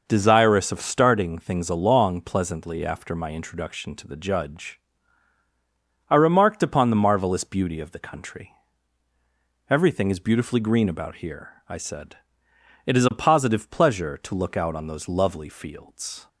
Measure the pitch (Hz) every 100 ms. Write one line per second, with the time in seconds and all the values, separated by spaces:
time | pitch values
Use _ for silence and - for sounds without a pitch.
0 | _ 110 101 110 113 101 - 101 - -
1 | 127 110 87 82 - 90 85 85 98 131
2 | 101 90 - 98 87 82 85 82 82 80
3 | - 85 78 80 - 85 80 - - 73
4 | - 73 90 95 73 76 - - _ _
5 | _ _ _ _ _ _ _ _ _ _
6 | _ 147 160 180 208 208 170 139 123 107
7 | 104 101 92 92 - 98 90 80 78 -
8 | - - - - - _ _ _ _ _
9 | _ _ _ _ _ _ _ 143 180 -
10 | 98 92 110 113 120 123 107 117 101 82
11 | 78 - 82 73 - _ _ 87 - 73
12 | - - _ _ _ _ _ _ - 127
13 | 123 117 - 156 131 110 - - 165 98
14 | 78 71 - 95 90 98 82 80 78 78
15 | - 90 95 80 73 - 78 73 - -
16 | - - - _